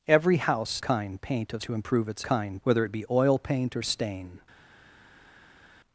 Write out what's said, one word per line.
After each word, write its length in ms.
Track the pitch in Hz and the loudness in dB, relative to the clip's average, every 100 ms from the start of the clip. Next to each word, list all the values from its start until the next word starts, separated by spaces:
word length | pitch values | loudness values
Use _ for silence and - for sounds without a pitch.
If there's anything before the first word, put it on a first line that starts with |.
| - | 6
Every 300 | 156 170 170 | 4 6 2
house 440 | - 117 113 - | 2 0 -2 -4
kind 400 | - 120 101 95 | 0 0 -2 -8
paint 360 | - 120 110 | -4 -4 -4
of 120 | 113 | -6
to 100 | - | -6
improve 380 | 113 - 123 110 | -6 0 0 0
its 140 | 104 | -8
kind, 400 | - 123 104 95 | -2 -2 -2 -4
whether 200 | 131 113 | 2 2
it 80 | 110 | 2
be 140 | 107 104 | -4 0
oil 260 | 123 135 135 | 2 4 2
paint 400 | - 135 123 123 | 0 -2 -2 -4
or 60 | |
stain. 580 | - - 110 95 90 87 _ - - - - - - - - - - - - - _ | -6 -4 -4 -6 -12 -16 _ -20 -20 -20 -20 -20 -20 -20 -20 -20 -20 -20 -20 -20 _